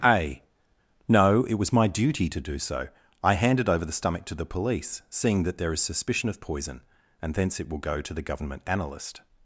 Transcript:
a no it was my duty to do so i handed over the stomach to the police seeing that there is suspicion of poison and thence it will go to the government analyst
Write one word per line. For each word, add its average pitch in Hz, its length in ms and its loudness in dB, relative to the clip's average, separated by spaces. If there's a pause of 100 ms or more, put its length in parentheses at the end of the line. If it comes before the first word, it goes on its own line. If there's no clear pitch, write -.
a 90 380 4 (680)
no 104 360 8
it 113 120 0
was 101 160 0
my 113 160 6
duty 101 420 0
to - 120 -6
do - 160 -6
so 65 300 -6 (360)
i 98 120 4
handed 120 340 2
over 85 160 2
the 82 60 -8
stomach 87 340 -2
to - 100 -10
the 80 100 -6
police 104 640 -4
seeing 101 340 0
that 90 140 -2
there 85 140 -2
is 80 100 -2
suspicion - 480 -2
of - 120 -8
poison 71 400 -8 (400)
and 80 140 -4
thence 95 240 0
it 71 100 -8
will 80 80 -6
go 73 240 -4
to 71 120 -10
the 78 80 -6
government 71 440 -8
analyst 85 560 -6 (240)